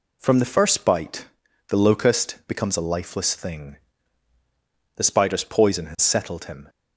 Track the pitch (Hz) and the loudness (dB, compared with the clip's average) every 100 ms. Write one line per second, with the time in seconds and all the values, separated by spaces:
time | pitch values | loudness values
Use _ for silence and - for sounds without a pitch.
0 | _ _ - 127 123 - 208 - - 87 | _ _ 2 2 2 2 2 2 2 0
1 | 80 - - _ _ _ _ 101 104 107 | -2 -14 -18 _ _ _ _ 4 4 6
2 | 123 117 - - - - 101 90 85 87 | 2 2 -4 -10 -10 -6 -2 -4 -2 -4
3 | 90 101 90 - 95 80 71 71 _ _ | -6 -6 -6 -6 -10 -12 -14 -18 _ _
4 | _ _ _ _ _ _ _ _ _ - | _ _ _ _ _ _ _ _ _ -6
5 | 104 - 98 95 - - 104 92 80 80 | 0 2 2 -2 -2 2 2 2 -8 -4
6 | - 107 - 85 - 73 73 _ _ | -2 -2 -4 -12 -12 -16 -18 _ _